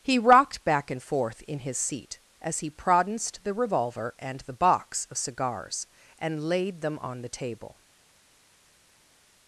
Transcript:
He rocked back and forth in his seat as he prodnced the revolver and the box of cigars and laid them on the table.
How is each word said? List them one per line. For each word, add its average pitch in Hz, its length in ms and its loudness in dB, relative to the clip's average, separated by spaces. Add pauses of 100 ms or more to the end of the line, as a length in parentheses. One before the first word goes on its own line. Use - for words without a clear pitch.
He 262 140 4
rocked 247 460 8
back 147 260 2
and 127 120 -6
forth 120 420 -2
in 147 160 -8
his 127 180 -6
seat - 420 -6 (220)
as - 180 -6
he 151 120 -6
prodnced 185 720 0
the 202 100 -4
revolver 123 640 -2
and 135 240 -8
the 131 120 -12
box 156 580 2
of 131 60 -8
cigars 123 720 -6 (300)
and 156 260 -4
laid 180 360 -2
them 151 200 -4
on 127 200 -8
the 120 80 -10
table. 113 520 -10 (1700)